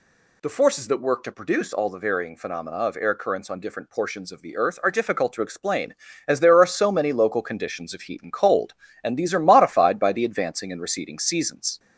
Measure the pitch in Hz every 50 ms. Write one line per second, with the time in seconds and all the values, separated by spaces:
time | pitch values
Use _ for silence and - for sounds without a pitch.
0 | _ _ _ _ _ _ _ _ - 147 - - 277 285 - 143 120 104 135 127
1 | 120 131 127 - - 117 - - 107 - 202 311 - - - - 107 101 92 90
2 | 101 107 98 90 87 82 82 _ - 95 87 85 82 78 80 90 117 107 90 -
3 | - 107 101 - - 113 98 95 101 - 95 92 95 104 - 95 82 _ _ -
4 | 104 95 - 104 92 90 87 80 87 82 - 92 117 165 175 - - 190 185 220
5 | 220 - 180 - 135 120 - - 107 - - - - 202 190 127 78 - - _
6 | - - - - _ - 147 131 160 170 170 175 180 175 - - 202 208 196 170
7 | 147 147 139 113 110 110 110 117 - - 120 87 92 78 - - 85 85 - 90
8 | - - 87 - - 85 - - - 196 160 85 - - _ _ _ _ _ _
9 | - 117 123 135 175 170 175 180 156 170 208 262 190 - - - 87 87 104 101
10 | 104 98 98 110 120 117 107 - 92 85 85 - 101 95 90 85 85 - - 92
11 | 80 - 76 80 - - 170 170 143 - - _ - - - - _ _ _